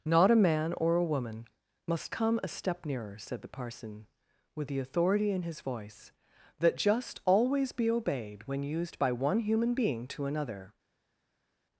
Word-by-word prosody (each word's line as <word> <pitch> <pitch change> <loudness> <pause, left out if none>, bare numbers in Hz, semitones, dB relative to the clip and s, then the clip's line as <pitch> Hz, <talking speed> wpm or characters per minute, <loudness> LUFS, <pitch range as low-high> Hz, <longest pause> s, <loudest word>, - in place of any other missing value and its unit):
Not 165 +6 +6
a - - +8
man 165 -6 +4
or 165 0 +2
a 175 - +3
woman 120 -8 -3 0.4
must 170 -1 -2
come 225 0 +1
a 185 - -3
step 180 +1 -4
nearer," 115 -8 -5
said 115 +3 -7
the - - -11
parson, 110 -4 -10 0.5
with 150 -2 -4
the 140 -1 -2
authority 180 +10 +2
in 185 -2 -2
his 170 -3 -6
voice 110 -5 -8 0.5
that 170 +1 +4
just 215 +4 +1
always 250 +8 +4
be 230 -2 +1
obeyed 115 - -3
when 135 +1 -3
used 160 +4 -4
by 130 - +3
one 140 - +1
human 230 +2 +1
being 135 - 0
to 140 - -5
another. 115 -10 -5
155 Hz, 170 wpm, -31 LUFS, 125-205 Hz, 0.5 s, a